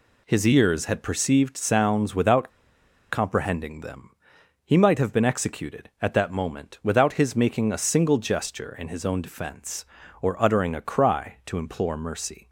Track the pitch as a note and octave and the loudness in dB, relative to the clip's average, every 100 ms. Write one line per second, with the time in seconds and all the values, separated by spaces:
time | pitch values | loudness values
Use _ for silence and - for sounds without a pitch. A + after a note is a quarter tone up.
0 | _ _ _ A2 A2 C#3+ G2+ E2 - G#2+ | _ _ _ 2 4 6 4 2 -2 -6
1 | - - - C3+ C3 - - A2 G#2+ G#2+ | -4 -4 2 2 2 -4 0 2 2 2
2 | G#2 A2 G#2+ B2+ - _ _ _ _ _ | 0 0 4 2 0 _ _ _ _ _
3 | _ - G2+ G2+ G2 E2+ D#2 D#2 D2 - | _ -2 0 0 -2 -4 -6 -12 -14 -16
4 | - _ _ _ _ _ _ D#3+ G3+ C#3+ | -20 _ _ _ _ _ _ 4 6 4
5 | A#2+ A#2 A#2+ - - - D2 - - _ | 0 2 0 0 -6 -6 -12 -12 -20 _
6 | G2+ G#2+ F#2+ F#2+ F2+ C#2+ - - G#2+ G#2+ | -2 0 0 -2 -4 -6 -16 -6 0 2
7 | C#3+ - C#3 A#2 A#2+ - A2 E2+ - D#3 | 2 2 0 2 0 0 -2 -2 0 0
8 | D#3+ C#3+ - F2+ - - - - E2+ E2+ | 2 0 0 -4 -4 -10 -14 -12 -10 -6
9 | F#2+ F#2 E2 - E2 - - - - - | -2 -4 -6 -10 -12 -10 -14 -14 -14 -20
10 | - - A2+ - A2+ G#2+ F2+ D#2+ - - | -20 -4 -4 2 2 4 0 -4 -4 2
11 | C3+ D2+ D2 - - F2+ D#2+ - F2+ D#2 | 2 2 -6 -18 -8 -6 -6 -4 -4 -4
12 | E2 D2+ - - _ | -8 -8 -12 -12 _